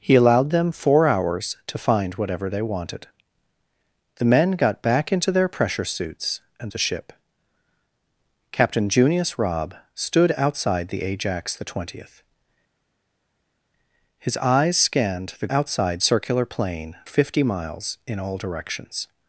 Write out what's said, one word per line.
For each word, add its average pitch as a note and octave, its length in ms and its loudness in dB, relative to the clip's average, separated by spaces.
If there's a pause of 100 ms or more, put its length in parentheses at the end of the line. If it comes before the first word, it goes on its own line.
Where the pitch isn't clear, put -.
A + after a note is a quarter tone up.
He C3+ 120 6
allowed A#2+ 340 6
them E3+ 220 0
four D3+ 360 4
hours F#2 500 -2 (100)
to - 100 -10
find G2 380 0
whatever F#2+ 340 -4
they G2+ 140 -4
wanted. F#2+ 420 -6 (1080)
The B2 100 -2
men D3 280 4
got B2 280 0
back B2+ 300 0
into F#3 200 0
their F#3 160 2
pressure G#2+ 380 -2
suits - 560 -8 (180)
and G#2+ 140 -10
the G2+ 60 -8
ship. - 320 -4 (1400)
Captain A#2 360 0
Junius D3+ 520 2
Robb F2 360 -2 (200)
stood E3+ 420 2
outside G2+ 520 -2
the F#2+ 120 -6
Ajax F#2+ 560 -4
the - 80 -10
Twentieth. - 580 -10 (1900)
His - 200 -4
eyes C#3 380 2
scanned F#2 640 0
the G#2 100 -4
outside G2 520 0
circular B2 420 2
plain E2+ 600 -4
fifty - 380 2
miles F2 640 -2
in G#2 140 -6
all F#2+ 180 -4
directions. - 720 -8 (180)